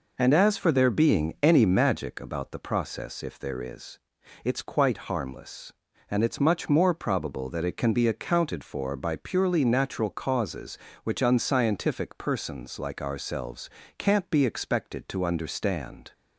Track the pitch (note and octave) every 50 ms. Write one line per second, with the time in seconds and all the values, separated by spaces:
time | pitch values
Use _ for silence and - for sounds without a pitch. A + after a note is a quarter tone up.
0 | _ _ _ - B2+ B2+ C#3 E3+ G3 G#3+ G#3 - - F3+ C3 C3 C3 B2+ G#2 F#2
1 | D#3 D#3 A2+ D#2+ D2+ D#2+ - _ - D#3 E3+ C#3+ A2 F2+ F#2 A2 C#3 C#3 F#2+ -
2 | C#2 B1+ - - C2+ B1 - C#2+ C#2 - - D2 - - A#2 F#2+ D#2 - - -
3 | A1+ A#1 - - - C2 - - - C2+ C2 B1+ B1+ B1 A1+ G#1 - - - _
4 | _ _ _ _ _ - - - - B2+ B2+ - - - - D3+ C#3 C3+ A#2 -
5 | - - F#2+ E2 C#2 C2 C2+ B1+ - - - - - - _ _ _ _ _ _
6 | _ _ G#2 G2+ A2 A#2 - - C#3 D#3 C#3+ - - - C#3+ D3+ F#3 F#3 E3 _
7 | - A#2 G2 F2+ D2+ D2+ C2+ C2+ C2 C2 C#2+ E2 E2 F2+ - - - A2+ G#2 A#2+
8 | A#2+ A2+ A2 _ - - F3 E3+ E3+ - F#2 D2+ - - - C#2+ C2 C2+ C#2 C2+
9 | C#2 E2+ E2 - _ - - F#3 F#3+ F#3 F3 D#3+ C3+ A#2+ A#2 C3 C3+ - - -
10 | A2+ G2+ - - - C3+ C3 B2 A2 F2 - B1 A1+ A#1 - - - - - -
11 | _ A#2 A2 - C3 B2 B2+ A#2+ - - C#3 B2+ A#2+ A2+ G#2 - - D#3+ - -
12 | F#2 - - _ - D3 C3+ A2+ - - D2 C2 A#1+ - - - D2 C#2+ C#2+ -
13 | C#2+ C#2+ C#2+ C#2 - - E2+ C#2 B1 A#1+ A#1+ - - - - - - - _ -
14 | - G3+ G3+ G3+ - _ - D3 C#3 A#2 - - - _ B2+ A2+ - _ - C#2
15 | - - - F#2+ F2+ F2 F2 D#2 D#2+ D#2 - - - G2+ F#2 D#2 C2 A1+ A1 A1+
16 | G#1+ - _ _ _ _ _